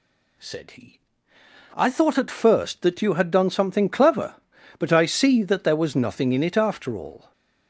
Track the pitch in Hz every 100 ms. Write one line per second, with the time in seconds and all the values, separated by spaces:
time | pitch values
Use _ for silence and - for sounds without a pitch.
0 | _ _ _ _ - 90 73 - 120 _
1 | _ _ _ _ _ - _ - 233 262
2 | 311 262 - - 226 160 82 - 180 175
3 | 214 160 175 185 190 - 196 208 202 -
4 | 294 233 - - _ _ - _ 156 165
5 | 165 - 277 247 185 190 165 156 160 135
6 | 113 - 131 127 170 220 214 - - 104
7 | 73 - _ _ _ _